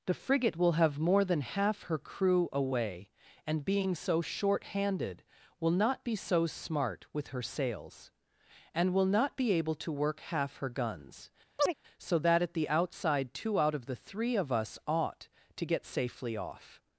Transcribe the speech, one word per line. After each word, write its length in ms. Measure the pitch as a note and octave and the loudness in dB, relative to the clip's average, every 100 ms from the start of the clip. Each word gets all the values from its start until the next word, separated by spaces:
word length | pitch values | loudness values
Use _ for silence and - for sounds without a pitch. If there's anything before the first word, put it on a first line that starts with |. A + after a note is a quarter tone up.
| - | -2
The 60 | |
frigate 420 | F3+ - C4+ A3 E3 | -4 0 2 2 2
will 160 | F3 | 2
have 240 | D#3+ D#3+ C#3+ | 4 2 2
more 260 | D#3+ G3 | 2 2
than 180 | F#3 E3 | 2 0
half 420 | B2+ G3 G3+ G#3+ | 0 -2 -2 -2
her 160 | - D#3 | -4 -6
crew 500 | - - F#3+ F3+ F3 | -6 0 2 4 2
away, 600 | C#3+ C3+ B2+ A2 F2+ G2+ _ - - | 0 0 0 -2 -4 -14 _ -20 -12
and 200 | - D#3 | -4 -2
being 280 | C#3+ G3+ F#3+ | 0 0 0
so 300 | F3 - E3 | -2 0 0
short 420 | E3 - G3+ G3+ | 0 -2 0 0
handed 580 | - G3+ G3+ F#3+ A2 - _ _ - _ | -2 -2 -2 0 -4 -6 _ _ -20 _
will 160 | E3 | 0
not 300 | F3+ A3 - | 2 2 0
be 100 | - | -4
so 320 | A3 - E3+ E3 | -4 0 2 2
smart 600 | - - D#3 A#2+ F2 - | -4 -4 -2 -2 -4 -6
with 160 | D3+ - | -6 -4
her 140 | B2+ | -6
sails, 720 | - - C3 F#2+ D#2+ - - _ _ _ _ - - | -6 -2 -2 -2 -10 -18 -20 _ _ _ _ -20 -8
and 200 | D#3+ F3+ | -2 2
will 120 | F#3 | 2
not 300 | F#3+ G3+ C#4 | 2 2 0
be 160 | - B3 | 0 0
able 240 | E3+ D#3+ | 2 0
to 160 | D#3 - | -2 -4
work 300 | C#3+ D3 D3+ | 0 -2 -2
half 360 | - D#3+ C#3 - | -4 -2 -2 -4
her 120 | C3 | -6
guns; 600 | B2 A#2 F2 C2+ - - _ _ - C#5+ - - _ | -2 -2 -4 -12 -18 -20 _ _ 0 0 0 -12 _
so 200 | - E3+ | 0 2
that 220 | E3 E3+ | 4 4
at 120 | E3+ | 2
the 160 | - D3+ | -2 0
outside 640 | D#3 F3+ - E3+ C#3+ C3 | 2 0 -2 0 0 -2
two 260 | - A3+ G3+ | -6 -2 2
out 160 | D3+ D3+ | 2 0
of 100 | A#2+ | -6
the 120 | B2 | -8
three 400 | - G3 A#3+ A#3 | -8 -4 0 0
of 120 | C#3+ | 2
us 300 | A#2+ A2 - - | 0 0 -8 -2
ought 400 | D#3+ C3 - - _ _ - | 0 0 -4 -20 _ _ -8
to 80 | D3+ | -2
get 200 | D#3+ - | -2 -2
safely 520 | - B2 - B2 G#2+ | -2 -2 -4 -4 -4
off." 440 | E2+ - - - _ | -6 -10 -20 -20 _